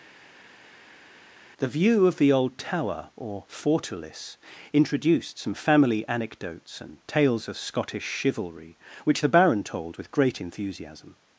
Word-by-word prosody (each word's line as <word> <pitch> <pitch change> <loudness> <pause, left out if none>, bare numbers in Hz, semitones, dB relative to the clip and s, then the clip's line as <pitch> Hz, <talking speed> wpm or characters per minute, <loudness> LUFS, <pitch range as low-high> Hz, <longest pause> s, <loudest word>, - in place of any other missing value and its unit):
The 135 - -1
view 190 - +4
of 180 - +2
the 140 -1 +6
old 130 -2 0
tower, - - -5
or 100 -2 -10
fortalice, 90 - -4 0.4
introduced 150 +2 +2
some 100 - -5
family 130 -5 +3
anecdotes 110 -7 -7
and - - -17
tales 135 -7 +2
of - - -8
Scottish - - -5
chivalry, 80 -1 -4 0.3
which 150 - +2
the 145 - +2
Baron 170 - +5
told 85 +1 -8
with - - -13
great 135 -4 +1
enthusiasm. 95 +1 -10
130 Hz, 125 wpm, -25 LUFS, 100-150 Hz, 0.4 s, the